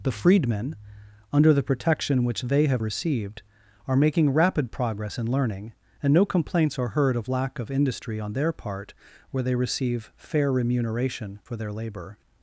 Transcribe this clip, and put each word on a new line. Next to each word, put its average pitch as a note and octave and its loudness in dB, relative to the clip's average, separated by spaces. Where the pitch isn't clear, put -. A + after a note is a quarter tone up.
The C3 0
freedmen, C3+ 2
under D3+ 6
the C#3 2
protection C3+ 0
which A#2+ -2
they C#3 2
have B2+ 0
received, A2 -4
are C3 2
making D3 4
rapid D#3 2
progress G#2+ -4
in A#2 -2
learning, A2+ -2
and C#3 2
no F3+ 6
complaints D#3+ 0
are B2 -2
heard C3 2
of A#2 -4
lack C3 -4
of A2+ -6
industry C3 -2
on G#2 -6
their D3 -2
part G2+ -8
where C3 -2
they B2+ 0
receive B2 -2
fair C#3+ 0
remuneration A#2+ -2
for A#2 -8
their G#2 -6
labor. G#2 -8